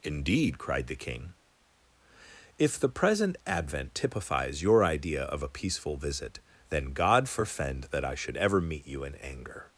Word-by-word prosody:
"Indeed!" 75 Hz, -2 st, +1 dB
cried 65 Hz, -1 st, -3 dB
the -, -, -6 dB
king. 60 Hz, +9 st, -9 dB, 1.2 s
"If 150 Hz, -1 st, +3 dB
the 140 Hz, -, +3 dB
present 205 Hz, -, +3 dB
advent 75 Hz, -5 st, -3 dB
typifies 70 Hz, +3 st, -2 dB
your 110 Hz, +3 st, +8 dB
idea 75 Hz, -5 st, 0 dB
of -, -, -5 dB
a -, -, -7 dB
peaceful 75 Hz, -, -3 dB
visit, 70 Hz, 0 st, -6 dB, 0.3 s
then 70 Hz, -3 st, -2 dB
God -, -, +5 dB
forfend 65 Hz, -1 st, -3 dB
that 70 Hz, -, -3 dB
I -, -, -3 dB
should -, -, -5 dB
ever 100 Hz, -1 st, +4 dB
meet 80 Hz, -4 st, -6 dB
you 70 Hz, 0 st, -8 dB
in 70 Hz, 0 st, -9 dB
anger." 65 Hz, -3 st, -13 dB
70 Hz, 160 wpm, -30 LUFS, 70-90 Hz, 1.2 s, your